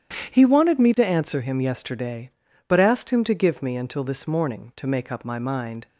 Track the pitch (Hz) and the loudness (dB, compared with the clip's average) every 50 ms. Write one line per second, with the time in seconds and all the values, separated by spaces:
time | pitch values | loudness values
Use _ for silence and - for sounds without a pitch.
0 | _ _ - - - - - 247 262 247 269 294 320 339 330 269 240 240 233 - | _ _ -14 -14 -14 0 4 6 6 8 6 4 4 4 4 4 4 4 4 4
1 | 233 185 180 165 147 - - 139 117 135 131 131 131 131 123 - - - 131 117 | 2 2 2 0 0 -2 -4 -4 -4 -2 -2 -2 -2 -2 -4 -6 -8 -10 -8 -6
2 | 127 120 120 117 120 127 _ _ _ _ _ _ _ _ 180 175 190 208 247 - | -6 -8 -8 -10 -14 -16 _ _ _ _ _ _ _ _ 2 4 4 4 2 0
3 | - - 254 240 226 226 214 165 196 175 143 - 139 127 123 123 123 123 - 143 | -2 -2 0 0 2 0 0 2 2 0 0 0 -4 -4 -4 -4 -6 -6 -6 -6
4 | 135 131 139 - - 156 156 165 165 139 113 98 110 117 _ - - 135 135 127 | -4 -4 -6 -6 -6 -4 -2 -2 -2 -2 -4 -8 -12 -18 _ -8 -4 -2 -2 -2
5 | 120 - 127 117 - 120 120 120 120 131 135 131 120 117 113 113 117 _ _ | -4 -6 -10 -8 -8 -8 -8 -6 -4 -4 -4 -4 -6 -8 -10 -12 -14 _ _